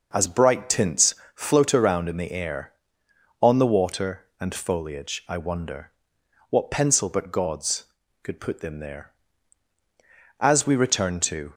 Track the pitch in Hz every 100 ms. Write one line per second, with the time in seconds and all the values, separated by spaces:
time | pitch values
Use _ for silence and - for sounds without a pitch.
0 | _ 98 90 101 127 127 - - 98 -
1 | - - - - - 147 143 135 107 87
2 | 85 85 87 90 85 71 67 _ _ _
3 | _ _ _ _ 120 127 127 104 90 -
4 | 95 92 _ _ 92 - - 87 78 71
5 | 69 - - 87 80 87 80 71 - _
6 | _ _ _ _ _ 123 - - 143 135
7 | 98 98 92 98 87 76 - - - _
8 | _ _ - 87 - - 85 76 73 71
9 | - _ _ _ _ _ _ _ _ _
10 | _ _ _ _ 131 147 - 135 127 -
11 | 92 87 - 82 73